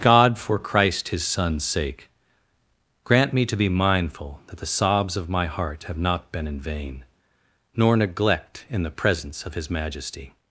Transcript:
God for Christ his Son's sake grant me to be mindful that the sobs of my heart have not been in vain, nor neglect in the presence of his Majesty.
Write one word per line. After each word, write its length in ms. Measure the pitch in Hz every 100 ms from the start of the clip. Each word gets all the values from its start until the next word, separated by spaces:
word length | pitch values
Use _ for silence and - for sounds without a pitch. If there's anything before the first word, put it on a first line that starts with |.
God 380 | 123 117 123 110
for 180 | - 107
Christ 520 | - 104 98 - -
his 140 | 87
Son's 400 | - - 87 78
sake 460 | - - 71 65 - _ _ _ _ _ _ _ _ _
grant 300 | - 123 139
me 120 | 131
to 100 | 120
be 140 | 104 101
mindful 680 | 90 95 95 82 - 71 71 -
that 100 | 87
the 80 |
sobs 500 | 80 - 98 101 98
of 140 | 95 85
my 160 | 92
heart 380 | 85 - 80 78
have 140 | - 80
not 340 | 90 90 -
been 160 | 87 78
in 120 | 71
vain, 460 | 71 76 69 65 - _ _ _ _ _ _
nor 200 | - 113
neglect 720 | 113 104 87 104 85 - - -
in 140 | 110
the 80 | 80
presence 560 | - 107 90 73 -
of 80 | -
his 160 | 85 78
Majesty. 640 | 85 78 69 - - 69 _ _